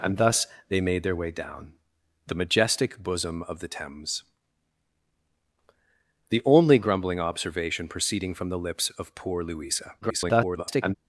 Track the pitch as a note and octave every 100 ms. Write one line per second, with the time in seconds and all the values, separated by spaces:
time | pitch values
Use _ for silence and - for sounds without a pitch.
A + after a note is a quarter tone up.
0 | F#2+ G2 A2+ - - - _ F#2+ F#2 F2+
1 | F#2+ F2 E2+ D#2+ D2 C#2+ D#2 _ _ _
2 | _ _ - E2 F2+ A2 A2 - C3 -
3 | F#2 F2+ F2 E2 E2+ E2 F2 - D2 D2
4 | D#2 - _ _ _ _ _ _ _ _
5 | _ _ _ _ _ _ _ _ _ _
6 | _ _ _ A#2 C3+ D3+ E3 C3 G#2 F#2+
7 | F#2 F2+ E2+ E2 F2 E2 E2 - E2+ F2+
8 | - G2+ F#2 F#2 F2+ F2+ F2 E2 - -
9 | F2 - G2 F2 E2 D#2+ C#2+ - - -
10 | A#2 A2 F2 A2+ F#2 F2+ - C#3+ G2 G2+